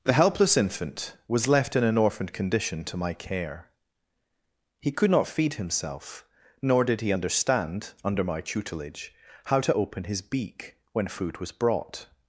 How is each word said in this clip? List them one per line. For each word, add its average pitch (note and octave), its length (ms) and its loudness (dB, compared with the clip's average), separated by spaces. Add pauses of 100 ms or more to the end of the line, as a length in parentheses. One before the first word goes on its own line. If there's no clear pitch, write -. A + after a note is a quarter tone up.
The C3 100 4
helpless F#3 440 6
infant - 580 -2 (120)
was A#2 200 2
left C#3 280 4
in B2+ 80 6
an A2+ 120 4
orphaned G#2+ 380 2
condition F#2+ 520 -2
to - 120 -6
my F2 160 -2
care; F2 560 -6 (1080)
he C#3+ 120 0
could G3 200 2
not C#3+ 160 4
feed D#3 280 0
himself, - 720 -8 (340)
nor B2+ 240 2
did A#2+ 180 0
he G#2 120 2
understand, F#2 800 -2 (120)
under G2 180 0
my E2+ 160 -2
tutelage, D#2+ 760 -10 (320)
how C3+ 140 2
to - 180 2
open G2 320 -2
his F#2 160 -6
beak - 560 -8 (160)
when G#2 140 -2
food F2 320 -6
was F2+ 140 -8
brought. - 560 -2 (200)